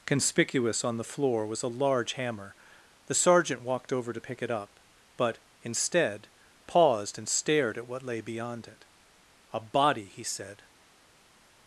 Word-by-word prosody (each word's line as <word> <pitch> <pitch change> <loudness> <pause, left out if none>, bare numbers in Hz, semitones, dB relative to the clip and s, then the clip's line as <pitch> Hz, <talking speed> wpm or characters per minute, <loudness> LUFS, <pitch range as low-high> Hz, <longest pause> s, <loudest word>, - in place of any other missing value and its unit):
Conspicuous 135 -5 +2
on 120 -2 -2
the 115 - -5
floor 125 -4 -1
was 110 +3 -5
a - - -1
large 125 -1 0
hammer. 115 -7 -7 0.5
The - - -4
sergeant 170 -8 +5
walked 125 +1 -4
over 120 -2 -3
to 115 - -10
pick 125 0 -11
it 120 - -3
up, 100 -3 -6 0.4
but, - - 0 0.2
instead, 115 -1 +1 0.4
paused 115 - +4
and 110 -1 -10
stared 150 -5 +2
at 115 +1 -9
what 130 +2 -9
lay 120 -3 -6
beyond 115 0 -8
it. - - -22 0.7
"A 110 - -4
body!" 115 -1 +2
he 90 - -16
said. - - -7
120 Hz, 155 wpm, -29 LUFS, 115-135 Hz, 0.7 s, sergeant